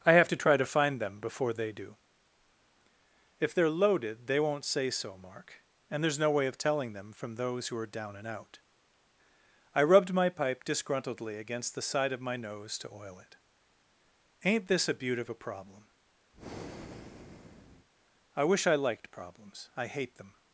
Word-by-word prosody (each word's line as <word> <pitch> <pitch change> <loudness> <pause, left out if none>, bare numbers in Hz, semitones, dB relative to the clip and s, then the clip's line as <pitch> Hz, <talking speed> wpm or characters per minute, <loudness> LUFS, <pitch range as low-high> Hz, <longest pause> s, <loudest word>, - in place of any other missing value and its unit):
I 165 - +9
have 170 -1 +9
to 175 - 0
try 150 -3 +6
to 135 - +2
find 145 -2 +2
them 100 -1 -5
before 115 +1 -2
they 110 -1 -5
do." - - -14 1.4
"If - - -1
they're 160 -3 +3
loaded, 165 - +1
they 135 +2 +3
won't 145 -2 0
say 135 -3 0
so, 105 -5 -4
Mark, 95 0 -19 0.3
and 150 +1 -3
there's 160 -3 +1
no 155 -1 +4
way 145 -2 +3
of 130 - -4
telling 145 -7 -1
them 100 +2 -14
from 115 +2 -10
those 125 +1 -4
who 120 - -6
are 115 0 -5
down 105 -2 -9
and 100 +2 -14
out." 110 -3 -11 1.1
I 140 - +5
rubbed 190 +4 +8
my 180 -1 +4
pipe 130 -7 -3
disgruntledly 125 -7 -3
against 120 +2 -5
the - - -5
side 135 -2 +1
of 130 - -9
my 125 0 -4
nose 105 -1 -8
to - - -12
oil 100 -3 -16
it. - - -24 1.1
"Ain't 205 +1 +2
this 185 -3 +3
a - - +2
beaut 125 -3 -3
of 120 - -5
a 115 - -7
problem? 100 +1 -13 2.4
I 140 - +1
wish 195 +2 +3
I 165 - +7
liked 140 -6 -2
problems. 95 +3 -16
I 125 -2 -4
hate 130 -2 -7
them." 100 +1 -20
125 Hz, 180 wpm, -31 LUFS, 110-150 Hz, 2.4 s, I